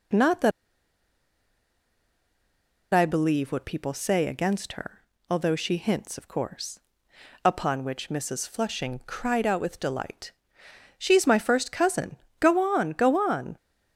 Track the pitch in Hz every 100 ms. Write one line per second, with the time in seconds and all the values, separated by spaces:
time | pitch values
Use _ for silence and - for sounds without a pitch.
0 | _ 202 277 349 233 - _ _ _ _
1 | _ _ _ _ _ _ _ _ _ _
2 | _ _ _ _ _ _ _ _ _ 185
3 | 170 160 156 151 139 143 - 160 139 139
4 | - 185 143 131 180 196 - - - -
5 | _ _ _ 175 170 160 - 175 - 190
6 | - - - 160 127 - - - _ _
7 | _ - - - 185 180 156 135 135 131
8 | - 147 - 131 - - 220 - 127 127
9 | - - 247 240 214 185 170 - 143 131
10 | - - - _ _ _ - - - _
11 | - 370 285 220 - 247 - - 359 -
12 | - - _ _ 320 339 381 392 160 156
13 | 247 320 403 160 127 - _ _ _